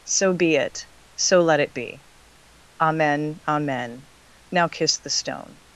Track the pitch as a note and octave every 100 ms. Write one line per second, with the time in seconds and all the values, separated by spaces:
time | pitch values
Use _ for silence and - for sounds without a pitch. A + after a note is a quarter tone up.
0 | - - F#3+ F3+ E3+ D3 - - - -
1 | - - - F#3 E3 D3 D3 - A#2 -
2 | - - - - - - - - D#3+ D#3+
3 | D3+ D3 D3+ D#3+ - D3+ D3 B2+ B2 B2
4 | - - - - - F3 E3+ - D#3 -
5 | D3 - - - - - -